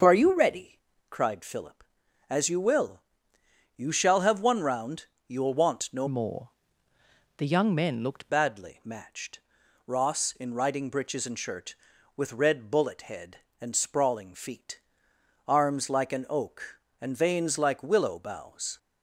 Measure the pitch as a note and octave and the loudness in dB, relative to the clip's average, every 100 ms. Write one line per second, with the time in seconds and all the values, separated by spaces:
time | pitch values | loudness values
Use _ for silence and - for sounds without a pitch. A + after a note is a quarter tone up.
0 | F3+ F#3 E4 F4+ A#3+ - F#2 _ _ _ | 8 8 6 6 2 2 -18 _ _ _
1 | _ - A#2+ G2 - A#2 D2+ _ _ _ | _ -2 -2 -2 -8 -8 -8 _ _ _
2 | _ _ _ C#3 D3+ F3 G3+ A#3 A#2 F#2 | _ _ _ -2 0 0 2 2 0 -8
3 | _ _ _ _ _ _ _ - C3+ D#3 | _ _ _ _ _ _ _ -8 -4 2
4 | F#3 F#3+ F#3+ G#3 A3+ A#3 D3 A#2+ A#2 E3 | 4 4 4 2 2 2 0 -2 -6 -10
5 | - _ _ B2+ C3+ C3 E3 A#2+ - C3 | -14 _ _ -2 0 2 2 2 -8 -4
6 | C#3 B2+ A2 - A#2 _ _ _ _ _ | -2 -2 -4 -6 -14 _ _ _ _ _
7 | _ _ _ - D3 F3 G#3+ D#3 E3+ A#2+ | _ _ _ -6 0 2 4 2 0 -2
8 | A#2+ - - D3 D3+ G#2 F2 - A2 A2 | -4 -6 -2 0 0 -2 -18 -16 -14 -14
9 | - - - - _ _ _ _ - B2+ | -14 -14 -14 -16 _ _ _ _ -6 0
10 | C3+ D#3 - - B2+ A#2+ C#3 C#3 C3+ C#3 | 0 0 -4 -4 -8 -2 -2 -2 -4 -4
11 | B2+ C3+ A#2+ A#2 - F2+ - - _ _ | -4 -6 -6 -6 -8 -8 -12 -20 _ _
12 | _ - C#3 A#2 D3+ D3 G#2+ D3 C3+ - | _ -6 -6 2 2 2 0 0 0 -6
13 | - F#2+ F2 - _ _ B2 A2+ - D3 | -14 -12 -14 -20 _ _ -6 -4 -2 0
14 | C3+ A2+ F#2+ F#2 - A#2 - - _ _ | 0 0 -10 -14 -12 -12 -16 -20 _ _
15 | _ _ _ _ - D3 D3 C#3 - C3+ | _ _ _ _ 0 2 2 0 -2 -2
16 | C3+ C3+ C3 D3 G#2+ - - - _ _ | 0 -4 -2 -4 -4 -10 -18 -18 _ _
17 | C3 B2 E3+ F3 E3 D3 D3 C3+ C3+ G#3 | -8 0 0 2 -2 2 0 0 2 2
18 | B2+ E2+ F#2 F2 A#2+ - - - _ _ | 2 -4 -10 -10 -14 -12 -12 -12 _ _